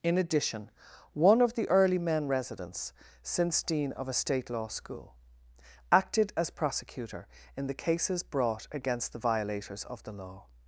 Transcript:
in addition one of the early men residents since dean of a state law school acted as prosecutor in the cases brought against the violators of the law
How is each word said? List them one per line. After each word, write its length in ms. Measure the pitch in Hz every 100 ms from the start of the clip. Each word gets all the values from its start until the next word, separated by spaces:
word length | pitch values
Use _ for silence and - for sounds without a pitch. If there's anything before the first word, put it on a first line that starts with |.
in 140 | 170 180
addition 540 | 175 156 - 107 104 _ - - -
one 280 | - 175 233
of 120 | 240
the 160 | 233 -
early 300 | 190 190 180
men 300 | 170 156 143
residents 680 | 135 123 104 87 - - - - -
since 420 | - - 175 165
dean 280 | - 156 143
of 140 | - 131
a 60 |
state 360 | 123 - 135 -
law 180 | 120 110
school 480 | - - 98 62 - - - - - - - -
acted 400 | 185 - - 208 -
as 140 | 170
prosecutor 760 | - 147 - - - 113 87 - - - -
in 100 | 139
the 60 |
cases 500 | 135 - 165 - 180
brought 440 | - 139 120 107 -
against 400 | 147 131 123 -
the 80 | 120
violators 640 | 117 113 104 104 - 98
of 180 | - 120
the 100 | -
law 360 | 101 92 92 - -